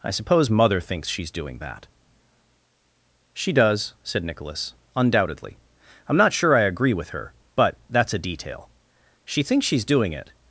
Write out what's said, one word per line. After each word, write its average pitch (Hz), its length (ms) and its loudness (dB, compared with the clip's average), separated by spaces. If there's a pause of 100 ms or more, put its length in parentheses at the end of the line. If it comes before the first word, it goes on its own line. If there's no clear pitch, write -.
I 113 80 -4
suppose 147 380 0
mother 110 300 4
thinks 85 300 -8
she's 85 220 -8
doing 69 280 -10
that.' - 280 -14 (1500)
'She - 200 -4
does,' 107 400 4 (100)
said - 200 -6
Nicholas. 76 500 -10 (220)
'Undoubtedly. 107 640 0 (500)
I'm 143 100 0
not 214 160 4
sure 160 220 4
I 117 60 6
agree 104 320 2
with 82 160 -4
her, - 240 -12 (220)
but 107 220 2 (120)
that's 120 240 0
a 101 60 -2
detail. 82 500 -10 (540)
She - 200 -4
thinks 262 220 0
she's 117 200 0
doing 120 260 2
it.... 71 200 -12 (180)